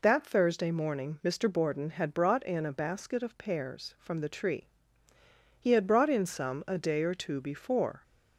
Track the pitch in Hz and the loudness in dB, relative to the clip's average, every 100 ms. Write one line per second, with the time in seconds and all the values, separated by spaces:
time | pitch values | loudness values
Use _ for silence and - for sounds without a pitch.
0 | 208 277 - 214 175 170 170 165 156 143 | 6 4 2 4 4 2 -2 0 -2 -2
1 | 135 156 175 - 226 175 160 139 151 170 | -6 -4 -4 0 0 2 0 -2 -6 -4
2 | 156 170 175 254 - 170 156 135 156 190 | -2 2 2 2 0 -2 -2 -2 -4 -6
3 | - 247 233 _ - 165 131 - - _ | -6 -6 -6 _ -4 -4 -4 -8 -14 _
4 | - 165 151 - 190 143 _ _ _ _ | -6 -6 -6 -2 -2 -2 _ _ _ _
5 | _ _ _ _ _ _ 247 233 190 220 | _ _ _ _ _ _ 4 4 6 4
6 | 302 247 185 - 131 135 170 185 160 151 | 6 2 0 -2 -4 -4 -4 -2 0 0
7 | 165 180 - 139 139 143 - 254 156 - | -2 -4 -4 -6 -6 -10 -2 0 0 -4
8 | _ _ _ | _ _ _